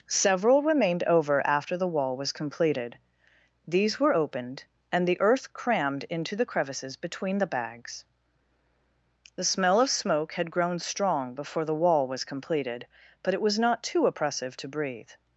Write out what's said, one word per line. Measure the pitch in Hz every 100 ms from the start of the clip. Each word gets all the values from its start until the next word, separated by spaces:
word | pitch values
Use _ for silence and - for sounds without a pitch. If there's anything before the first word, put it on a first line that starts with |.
| _
Several | - 202 185 214 277
remained | 294 302 196 175
over | - 170 147 143
after | - 147 - 180
the | 185
wall | 156 131 127
was | 139
completed; | - 151 - 165 139 120 - _ _ _ _ _ _ -
these | 180 214 -
were | 294
opened | 180 143 131 123 135 - _ _
and | 180 180
the | 180
earth | 202 262 -
crammed | - 247 208 143 139
into | - 165 156 202
the | 247
crevices | 180 139 131 135 131
between | 175 - 196 196
the | 185
bags. | 131 117 117 - - _ _ _ _ _ _ _ _ _ _ _ _ -
The | -
smell | 180 - 185 202
of | 269
smoke | - 202 156 156
had | - 170
grown | 175 175 175
strong | - - 196 151 127
before | 123 147 170
the | 156
wall | 156 175 156 127
was | 131
completed, | - 139 - 156 123 120 - _ - _
but | -
it | 196
was | 214 208
not | 233 233
too | - 349 233
oppressive | - 151 - 127 -
to | 139
breathe. | 143 143 117 - - _